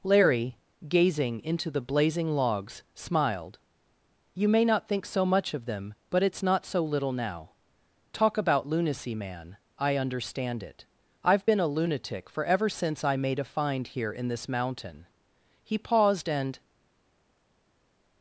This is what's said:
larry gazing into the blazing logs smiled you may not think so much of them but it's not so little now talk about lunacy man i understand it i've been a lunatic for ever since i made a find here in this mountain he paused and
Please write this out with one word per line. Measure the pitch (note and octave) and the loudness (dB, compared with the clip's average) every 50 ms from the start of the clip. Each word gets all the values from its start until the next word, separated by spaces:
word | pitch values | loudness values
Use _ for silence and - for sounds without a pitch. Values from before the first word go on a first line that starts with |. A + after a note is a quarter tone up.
| - | 4
larry | F#3+ G3 G3+ G3 D#3+ B2+ A#2 A#2 B2+ - _ _ _ _ _ F3+ | 6 6 8 8 6 6 2 0 -4 -6 _ _ _ _ _ -6
gazing | C#3+ F3 F3 F3 F#3 D#3 D3+ C3+ A#2+ A#2 A2 | 2 4 6 6 6 4 2 0 0 -2 -4
into | - D3+ E3+ E3 - E3 | -2 -2 -4 -2 -2 -2
the | C3+ C#3 | -2 -4
blazing | B2 B2 C#3 D3 D3+ D#3+ D3+ E3+ E3 D#3+ D3+ | -2 0 2 4 4 4 2 0 -2 0 0
logs | C#3+ C3 A#2+ G#2+ G2+ G2 G#2+ - - - _ _ | 2 2 2 0 -2 -4 -8 -16 -18 -20 _ _
smiled | - - - - D#3 D3 B2 G#2 F2+ E2 F2+ G#2 _ _ _ _ _ _ _ _ _ _ _ _ _ _ _ | -18 -8 -2 0 2 2 2 -2 -4 -8 -12 -16 _ _ _ _ _ _ _ _ _ _ _ _ _ _ _
you | _ F#3 G3+ | _ 0 2
may | G#3 G#3+ A3+ A#3 | 2 4 4 4
not | A#3 A3 G3 - | 4 2 0 0
think | - G#3 G3 - | -2 -4 -4 -4
so | - - G3 F#3+ | -2 -2 0 2
much | F3+ F#3 G3 - - | 2 2 2 0 -2
of | - C3+ A#2 | -8 -6 -6
them | A#2 G#2+ G2+ G2 G#2 G#2+ _ _ _ | -6 -6 -6 -6 -10 -12 _ _ _
but | - F#3 | 0 2
it's | F#3+ G3 - - | 2 2 0 0
not | G3 F#3 F#3+ F3 - | 0 2 2 0 0
so | - - F3+ E3 | -2 -2 -2 0
little | D#3 D3 C#3+ C#3 C3+ | 0 0 0 0 0
now | B2+ B2 A#2+ G#2 F2+ E2+ D#2+ - _ _ _ _ _ _ _ _ _ _ _ _ | -2 -2 -4 -4 -6 -8 -12 -16 _ _ _ _ _ _ _ _ _ _ _ _
talk | - - A3 A3 - | -2 2 2 2 2
about | A3 E3+ E3+ D3 C3+ - | 2 2 2 2 2 2
lunacy | C#3+ D#3 E3+ F3 D#3+ C3+ - - B2+ A2+ | 0 -2 0 0 0 -2 -4 -6 -8 -6
man | A2 G2+ F#2+ F2+ E2+ D#2+ E2+ F#2+ _ _ _ _ | -6 -6 -8 -10 -12 -14 -16 -18 _ _ _ _
i | - C#3+ C#3+ C#3 | -4 -2 0 0
understand | C#3 C3 C3 B2+ B2+ - - - C3+ B2+ B2 A#2+ A2+ | 0 -2 -2 -4 -6 -8 -6 -6 -6 -4 -4 -4 -6
it | F#2+ D#2 - - - _ _ _ _ _ _ _ - | -8 -12 -16 -20 -20 _ _ _ _ _ _ _ 2
i've | F3+ F#3+ G3 - | 2 2 4 4
been | - G#3+ G3+ | 2 2 4
a | F3 | 2
lunatic | D3+ C#3+ D#3 E3 E3+ D3+ C3 - - A#2+ F#2+ - - | 0 0 0 0 0 -2 -2 -4 -8 -8 -8 -10 -8
for | - D#3 D3 | -6 -6 0
ever | D#3 F#3 F#3 G#3+ G#3 | 0 2 2 2 -2
since | - - F3+ D#3+ D#3 - - | -2 -2 -2 -2 -2 -2 -2
i | C#3+ C#3 | -2 0
made | C3+ C3+ C3+ C3+ C3+ | 0 0 -2 -2 -2
a | C3+ | -4
find | - - D#3 D3 D3 C3+ C3 B2 - | -4 -4 -2 -2 -2 -2 -4 -4 -6
here | - C3 A2+ G#2+ | -4 -4 -4 -4
in | G2+ B2 B2 B2 | -4 -4 -4 -4
this | A#2+ A#2 - - | -4 -4 -4 -4
mountain | C3 B2 B2 C3 B2+ - - F#2 D#2 D2 F2 _ _ _ _ _ _ _ _ _ _ _ _ | -2 -2 -2 -4 -4 -8 -12 -14 -14 -16 -20 _ _ _ _ _ _ _ _ _ _ _ _
he | - A3 G#3 | -4 -4 -4
paused | - - A#3 A3+ G#3+ G3+ G3+ F3 - E3 | -2 2 2 4 4 4 2 0 -2 -2
and | D3+ C#3+ C3+ C3+ C3 - _ _ _ _ _ _ _ _ _ _ _ _ _ _ _ _ _ _ _ _ _ _ _ _ _ _ _ _ _ _ _ _ | -2 0 -2 -2 -6 -8 _ _ _ _ _ _ _ _ _ _ _ _ _ _ _ _ _ _ _ _ _ _ _ _ _ _ _ _ _ _ _ _